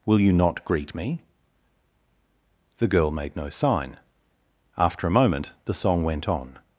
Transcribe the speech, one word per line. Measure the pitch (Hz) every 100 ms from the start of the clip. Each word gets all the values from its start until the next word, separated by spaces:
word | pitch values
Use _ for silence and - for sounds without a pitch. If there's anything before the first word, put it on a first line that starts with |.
Will | - 107
you | 98
not | 90 87 -
greet | - 82 73
me?" | - 104 165 _ _ _ _ _ _ _ _ _ _ _ _ _ _ _ _
The | 110
girl | 92 78
made | 78 73 82
no | 73
sign. | - 143 92 67 - _ _ _ _ _ _ _ -
After | 87 - 85
a |
moment | 104 127 71 - _
the | -
song | 98 101 87
went | 80 78 104
on. | 80 65 65 _